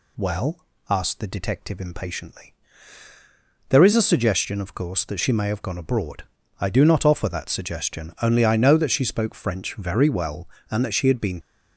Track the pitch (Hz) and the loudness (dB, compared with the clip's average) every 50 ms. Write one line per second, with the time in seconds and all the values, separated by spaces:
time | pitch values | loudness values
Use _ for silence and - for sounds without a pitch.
0 | _ _ _ 123 101 92 87 85 117 147 175 _ _ _ _ _ _ _ 101 95 | _ _ _ -4 -4 -2 -2 -2 -2 -4 -4 _ _ _ _ _ _ _ -2 -2
1 | 87 - - _ 110 95 - 98 - - 98 - _ - 98 95 95 90 85 - | -2 -4 -6 _ -8 -6 -6 -6 -4 -4 -4 -4 _ -10 -8 -8 -8 -8 -8 -8
2 | 95 92 - - 87 82 - - - - _ _ _ _ _ _ - - - - | -8 -6 -8 -10 -12 -14 -18 -20 -20 -20 _ _ _ _ _ _ -20 -20 -20 -20
3 | - - - - _ _ _ _ _ _ _ _ _ - 135 135 175 208 208 233 | -20 -20 -20 -20 _ _ _ _ _ _ _ _ _ 4 6 8 8 8 6 4
4 | 208 - 180 131 113 113 98 - - - 101 101 98 - _ - 92 87 95 - | 2 2 0 2 2 2 2 0 -2 -4 -4 -4 -6 -6 _ -8 -8 -6 -6 -6
5 | - - 104 87 - - 120 107 104 101 104 98 - 98 87 87 80 - 123 113 | -6 -6 -6 -4 -2 0 0 0 0 -2 -4 -4 -6 -8 -8 -8 -6 -2 -2 -2
6 | 85 76 71 - - _ _ _ _ _ _ _ 101 98 92 127 147 160 165 147 | -2 -4 -10 -14 -18 _ _ _ _ _ _ _ -4 2 4 6 6 6 6 6
7 | - 151 151 - - 98 90 82 - - - - 87 - 87 80 - - - 82 | 4 2 2 4 0 -4 -4 -4 -6 -6 -8 -8 -6 -6 -8 -6 -6 -8 -8 -8
8 | 78 80 - - - 117 117 120 117 110 113 110 117 135 151 160 160 127 - - | -10 -10 -6 -2 0 2 4 4 4 4 4 4 4 4 4 4 2 -2 -2 -2
9 | 127 - - - 110 110 - - - 104 90 92 - - - - 85 87 87 110 | -4 -4 -2 -4 -4 -4 -6 -6 -6 -6 -6 -6 -8 -10 -10 -6 -6 -2 2 2
10 | 143 156 123 90 82 76 78 87 82 - - _ _ _ 107 113 131 117 101 - | 2 2 2 0 -4 -4 -6 -8 -12 -16 -18 _ _ _ -2 -2 -2 -2 -2 0
11 | - 131 131 117 - 95 90 82 - _ _ _ _ _ _ | 2 0 0 0 -2 -4 -4 -6 -12 _ _ _ _ _ _